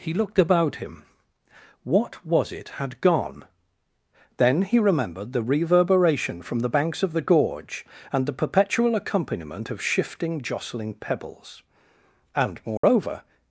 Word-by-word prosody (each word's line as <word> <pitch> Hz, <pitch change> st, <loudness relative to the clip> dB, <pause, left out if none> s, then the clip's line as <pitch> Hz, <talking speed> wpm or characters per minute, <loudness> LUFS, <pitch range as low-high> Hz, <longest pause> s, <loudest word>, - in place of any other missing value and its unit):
He 160 Hz, 0 st, -5 dB
looked 210 Hz, -1 st, -1 dB
about 170 Hz, -4 st, +4 dB
him. -, -, -12 dB, 0.8 s
What -, -, 0 dB
was -, -, +1 dB
it -, -, -11 dB
had 135 Hz, -2 st, -7 dB
gone? 175 Hz, -5 st, +1 dB, 0.9 s
Then 130 Hz, +8 st, +4 dB
he 235 Hz, +5 st, +3 dB
remembered 125 Hz, -, 0 dB
the 125 Hz, -3 st, -1 dB
reverberation 170 Hz, -, +3 dB
from 115 Hz, +7 st, -4 dB
the 125 Hz, -1 st, -2 dB
banks 160 Hz, +5 st, 0 dB
of 185 Hz, -4 st, 0 dB
the 165 Hz, -, 0 dB
gorge 160 Hz, -1 st, +1 dB, 0.3 s
and 135 Hz, -1 st, 0 dB
the 145 Hz, -, -3 dB
perpetual 225 Hz, -, +2 dB
accompaniment 155 Hz, -, -4 dB
of -, -, -7 dB
shifting, 165 Hz, -2 st, -2 dB
jostling 110 Hz, -3 st, -6 dB
pebbles. 105 Hz, -, -8 dB, 0.7 s
And, -, -, -1 dB
moreover 110 Hz, -1 st, +1 dB
160 Hz, 135 wpm, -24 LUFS, 125-185 Hz, 0.9 s, about